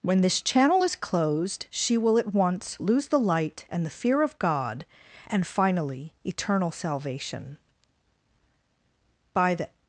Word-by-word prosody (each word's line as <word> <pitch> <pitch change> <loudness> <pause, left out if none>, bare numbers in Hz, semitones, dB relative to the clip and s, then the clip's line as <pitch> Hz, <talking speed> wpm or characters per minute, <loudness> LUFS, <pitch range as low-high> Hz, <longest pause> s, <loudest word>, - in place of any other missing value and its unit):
When 185 0 +3
this 185 -1 +3
channel 285 +9 +5
is 360 0 +1
closed, 170 - -2
she 235 -1 +1
will 225 0 +4
at 210 -3 0
once 185 0 0
lose 245 - +1
the 295 - +3
light 165 - -1
and 170 -1 -2
the 155 - -8
fear 260 +5 +2
of 305 0 0
God, - - -2 0.4
and 195 -6 -1
finally 160 -7 -1
eternal 190 -1 -1
salvation. 140 -3 -7 1.8
By 180 -2 +3
the 170 -2 -8
185 Hz, 140 wpm, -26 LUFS, 160-230 Hz, 1.8 s, channel